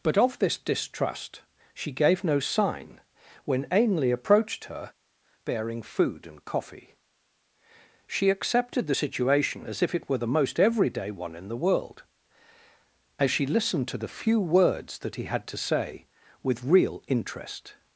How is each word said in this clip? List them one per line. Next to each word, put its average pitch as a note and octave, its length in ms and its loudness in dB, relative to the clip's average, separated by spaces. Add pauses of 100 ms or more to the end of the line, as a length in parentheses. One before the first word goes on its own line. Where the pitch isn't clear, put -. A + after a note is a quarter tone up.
But D#3 140 2
of B3 220 2
this F3+ 180 2
distrust - 840 -4 (300)
she - 180 -8
gave D3 320 4
no D3+ 160 2
sign C3 600 -2 (440)
when C3+ 260 0
Ainley F3+ 400 4
approached G3+ 540 2
her, E2 280 -10 (520)
bearing A#2 380 -4
food B2+ 420 -2
and D#2 180 -16
coffee. - 520 -8 (1120)
She - 220 2
accepted A#3+ 580 0
the D3 80 2
situation C3+ 760 0
as A2 160 -2
if E3+ 120 0
it D#3+ 140 -4
were C3 100 0
the A#2 80 -2
most C#3+ 320 0
everyday E3 520 2
one E2+ 260 -8
in F#2+ 120 -12
the A#2 80 -4
world; D3+ 480 -2 (1120)
as C#3 120 4
she - 140 -2
listened D3+ 440 0
to A2+ 100 -8
the G2+ 100 -6
few A3 320 0
words D#3+ 580 2
that - 180 -8
he A2+ 80 -6
had A#2 240 -4
to G#2 80 -10
say, A2+ 500 -4 (360)
with A#2+ 220 -2
real B2+ 440 2
interest. - 680 -4 (220)